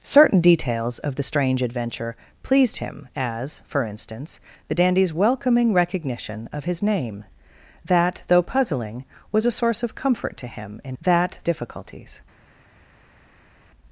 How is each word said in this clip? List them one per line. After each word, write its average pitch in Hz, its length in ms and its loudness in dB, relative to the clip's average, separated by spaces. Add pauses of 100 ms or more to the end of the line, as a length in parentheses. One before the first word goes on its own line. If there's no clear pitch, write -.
Certain - 380 6
details 123 580 2
of 139 160 -4
the 143 60 -4
strange 131 420 0
adventure 120 540 -4 (260)
pleased 269 360 2
him 95 380 -8
as, 123 520 -4
for 135 160 0
instance, 110 560 -8 (280)
the 160 60 -4
dandy's 180 380 2
welcoming 240 640 2
recognition 135 800 -2
of 147 100 -6
his 170 180 -2
name; 127 440 -2 (580)
that, 180 440 0
though 180 140 6
puzzling, 127 640 -2 (260)
was 208 140 0
a 233 80 2
source 233 320 0
of 226 120 -8
comfort - 420 -2
to 120 100 -10
him 104 380 -12
in 131 140 -8
that 180 400 2
difficulties. - 800 -6 (1700)